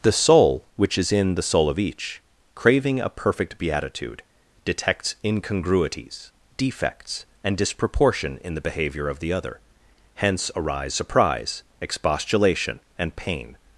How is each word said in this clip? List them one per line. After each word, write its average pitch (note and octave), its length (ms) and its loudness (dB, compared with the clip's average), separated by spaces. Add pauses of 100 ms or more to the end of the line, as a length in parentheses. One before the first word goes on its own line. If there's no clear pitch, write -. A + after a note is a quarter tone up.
The D3+ 80 6
soul A2+ 540 4 (120)
which G2+ 200 2
is F#2+ 140 0
in G2 240 2
the F2 80 -2
soul D#2 260 4
of D2 80 -2
each, - 460 -6 (320)
craving C3+ 440 2
a F#2+ 100 -2
perfect - 500 -2
beatitude, C#2 640 -4 (420)
detects - 580 -2
incongruities, F#2 1080 -2 (260)
defects - 680 -4 (180)
and G2 120 0
disproportion G2+ 880 0
in F2 120 -6
the D#2 60 -4
behavior D2 460 -4
of C#2+ 120 -6
the D#2+ 120 -2
other. F2 280 -4 (560)
Hence F#2+ 400 0
arise C#2+ 400 -4
surprise, C#2+ 680 0 (180)
expostulation E2+ 1000 0 (160)
and E2+ 200 -4
pain. C2 420 -8 (180)